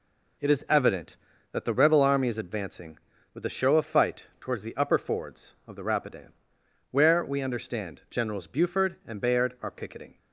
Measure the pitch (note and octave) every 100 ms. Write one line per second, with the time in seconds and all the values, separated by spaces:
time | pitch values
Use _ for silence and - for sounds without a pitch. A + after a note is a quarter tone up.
0 | _ _ _ _ C#3+ C#3+ - D3+ B2 F#2+
1 | D#2 - _ _ _ A#2 - A2 D3 D3+
2 | C#3 C#3 B2+ A2 F2+ G#2+ G2 - E2 D#2
3 | _ _ _ A2 G#2 - C3 D#3 - D#3
4 | G2+ - - _ - A#2+ A2 C3 C#3+ D#3
5 | - G2+ D2+ - - _ - G2 F#2+ G#2+
6 | G2 D#2+ - _ _ _ _ _ _ C3+
7 | D#3 E3+ D#3 C#3 C3+ A#2+ - A#2 F2+ D#2
8 | _ - A2+ G#2 F2 D3 F3 F#3+ F#3+ D#3+
9 | - G#2 B2 B2 B2 - G#2 - G2 -
10 | D2 _ _